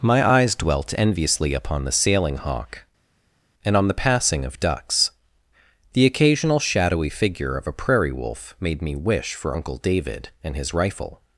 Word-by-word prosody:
My 120 +3 +4
eyes 125 -4 +5
dwelt 70 -9 -2
enviously 80 -8 +1
upon 70 0 -4
the 70 - -5
sailing 90 -7 +3
hawk, - - -8 0.8
and 100 0 +2
on 100 0 +4
the 100 - 0
passing 125 - +2
of 65 - -11
ducks. - - +2 0.8
The 130 +1 +6
occasional 150 +2 +4
shadowy 85 - +1
figure 70 -11 -3
of - - -9
a - - -6
prairie 70 - +1
wolf 65 -1 -9
made 80 -3 -4
me 75 -4 -6
wish 70 - -2
for - - -5
Uncle 65 - -7
David 95 +5 -3
and 75 -2 -8
his 70 +2 -5
rifle. 90 +3 -3
85 Hz, 165 wpm, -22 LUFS, 70-110 Hz, 0.8 s, The